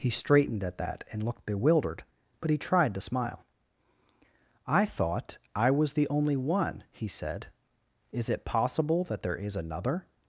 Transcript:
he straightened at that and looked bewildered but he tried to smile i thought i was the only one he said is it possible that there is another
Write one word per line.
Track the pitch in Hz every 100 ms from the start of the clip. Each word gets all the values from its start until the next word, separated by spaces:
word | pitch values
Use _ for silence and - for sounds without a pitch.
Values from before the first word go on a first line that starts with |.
he | 127
straightened | - - 143 143 107
at | 92 -
that | 87 - -
and | 107
looked | - -
bewildered | - 101 131 165 87 82 - _ _ _
but | 151
he | 151
tried | - 185 135
to | 98
smile | - 131 120 - _ _ _ _ _ _ _ _ _ _ _ _
i | - 151
thought | 208 - 85 95 - - _ 101
i | 120
was | 143 151
the | - 147
only | 147 147 139
one | 131 190 110 - -
he | - 107
said | - 78 90 - _ _ _ _ _ _
is | - 117
it | 107
possible | - - 123 - 151 170
that | 180 113
there | 95 85
is | 101
another | 98 80 80 113 175 - _